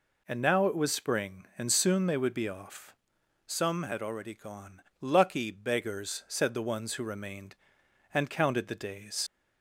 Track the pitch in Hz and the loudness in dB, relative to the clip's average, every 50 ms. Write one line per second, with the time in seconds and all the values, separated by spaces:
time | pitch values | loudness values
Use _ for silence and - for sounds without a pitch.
0 | _ _ _ _ _ - 123 120 127 147 180 190 196 190 151 165 151 143 - - | _ _ _ _ _ -6 -4 2 4 4 6 6 4 4 4 2 2 2 0 -2
1 | _ - 120 107 101 95 95 92 92 - _ - 120 120 - - - 185 185 190 | _ 0 0 0 0 -4 -10 -16 -18 -16 _ -6 0 2 2 4 4 4 4 4
2 | 185 180 156 135 127 123 117 120 113 104 95 95 98 - - - - - - _ | 4 2 2 2 2 0 0 0 -2 -2 -4 -8 -12 -16 -16 -18 -18 -20 -20 _
3 | _ _ _ _ _ _ _ _ _ - - - 170 170 165 175 160 107 117 107 | _ _ _ _ _ _ _ _ _ -6 -2 0 0 0 0 -2 -2 -4 -4 -4
4 | 110 107 113 110 104 113 107 _ - 107 101 101 101 98 95 90 _ _ _ _ | -4 -4 -6 -6 -8 -10 -12 _ -12 -12 -12 -12 -14 -18 -20 -20 _ _ _ _
5 | - 131 147 180 185 185 - 143 117 107 95 98 104 123 120 117 - 113 101 98 | -2 4 6 6 6 6 2 -2 -2 -4 -6 -6 -2 0 0 0 0 -2 -6 -6
6 | 101 - - - - _ - - 147 123 117 120 113 117 113 110 110 110 - - | -6 -8 -8 -10 -10 _ 0 0 0 0 0 -2 -2 -2 -2 -2 -4 -6 -6 -6
7 | 120 110 104 101 104 101 98 98 98 98 - _ _ _ _ _ _ _ _ _ | -6 -6 -6 -6 -8 -10 -10 -12 -14 -16 -20 _ _ _ _ _ _ _ _ _
8 | _ _ - 147 143 139 - - 160 139 123 120 104 104 113 - - 101 98 101 | _ _ 0 0 0 0 0 0 2 2 2 0 -2 -2 -8 -6 -6 -8 -8 -10
9 | 101 104 - - - - _ _ _ _ _ _ | -12 -8 -6 -6 -6 -6 _ _ _ _ _ _